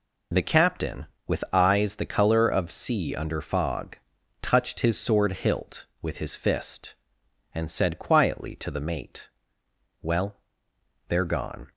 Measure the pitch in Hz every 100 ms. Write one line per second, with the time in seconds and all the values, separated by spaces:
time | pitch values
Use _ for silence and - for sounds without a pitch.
0 | _ _ _ 190 - 160 175 - 69 52
1 | 76 _ - 85 - 92 92 101 104 -
2 | 87 - 104 113 113 95 85 - - 113
3 | 76 - 78 78 - 95 73 55 50 -
4 | _ _ _ _ - 127 - - 120 113
5 | - 107 104 92 113 67 - - - _
6 | 80 - 78 - 104 67 - - - -
7 | _ _ _ _ _ 82 80 - 90 85
8 | - 156 107 - 57 - - 71 76 80
9 | - - - _ _ _ _ _ _ _
10 | 80 85 101 - _ _ _ _ _ _
11 | _ 87 87 78 55 - 57